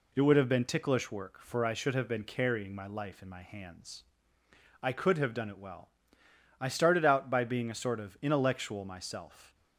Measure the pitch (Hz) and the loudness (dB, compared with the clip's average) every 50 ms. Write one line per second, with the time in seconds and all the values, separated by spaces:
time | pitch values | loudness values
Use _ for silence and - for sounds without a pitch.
0 | _ _ _ 135 139 143 147 143 131 120 131 123 120 - - 117 - 147 135 120 | _ _ _ 4 6 8 8 6 6 4 2 2 2 0 -2 -4 0 2 0 0
1 | - - 113 101 95 95 - - - - - 120 117 113 113 - - 143 123 135 | 0 -4 -8 -10 -10 -10 -14 -20 -14 -4 -2 0 0 0 -2 -2 -2 0 0 0
2 | 120 110 117 110 101 - - - 127 127 120 107 101 98 98 98 95 101 101 107 | -2 -2 -4 -6 -6 -8 -4 -2 0 0 0 -2 -4 -8 -10 -10 -10 -8 -8 -8
3 | 104 98 87 - 95 95 90 90 90 - - 104 95 87 82 85 - - - - | -8 -8 -12 -14 -16 -16 -14 -14 -16 -14 -14 -14 -14 -14 -16 -18 -18 -18 -18 -18
4 | - _ _ _ _ _ _ _ _ _ - - _ _ _ _ - 131 127 - | -20 _ _ _ _ _ _ _ _ _ -20 -20 _ _ _ _ -4 -4 -4 2
5 | - 185 190 156 143 123 113 120 113 104 101 95 98 95 90 82 - _ _ _ | 2 2 4 4 0 -2 -2 -4 -6 -6 -10 -12 -12 -14 -14 -14 -16 _ _ _
6 | _ _ _ _ _ _ _ _ _ _ _ _ 131 135 - - 165 170 175 175 | _ _ _ _ _ _ _ _ _ _ _ _ -6 -4 0 4 4 6 6 6
7 | 156 147 139 135 135 127 131 123 123 113 123 123 120 117 110 - - 127 117 107 | 6 6 6 6 2 0 0 0 0 0 0 -2 -2 -2 -6 -4 -2 -2 -2 -2
8 | 104 98 - - - 143 151 143 131 131 123 - - - 110 101 98 98 92 92 | -6 -12 -12 -4 0 2 2 4 4 2 2 0 -6 -8 -6 -8 -8 -10 -12 -12
9 | - - - 98 85 73 - - - - _ _ _ _ _ | -10 -10 -10 -10 -12 -14 -20 -20 -20 -20 _ _ _ _ _